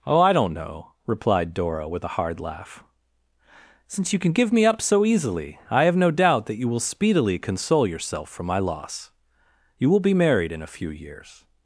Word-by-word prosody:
"Oh, 155 - +3
I 185 +2 +7
don't 115 - +1
know," 80 +1 -12
replied 85 -1 -1
Dora 80 -4 -4
with 90 +2 -7
a - - -7
hard - - -4
laugh. - - -12 1.0
"Since 195 -1 -4
you 200 - +1
can 175 -2 +1
give 235 +6 +2
me 225 -2 +5
up 225 0 +3
so 205 0 +3
easily, 85 - -1
I - - +3
have 175 +2 +4
no 180 -1 +4
doubt 160 - +3
that 105 - -6
you 125 +1 -3
will 120 0 -2
speedily 150 - +1
console 100 - 0
yourself 80 -5 -6
for - - -12
my 90 +2 -2
loss. 95 -2 -6 0.7
You 130 - +2
will 205 - +5
be 195 0 +2
married 155 - +2
in 80 -1 -10
a - - -15
few 85 - -8
years." 75 -1 -17
120 Hz, 200 wpm, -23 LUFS, -, 1.0 s, I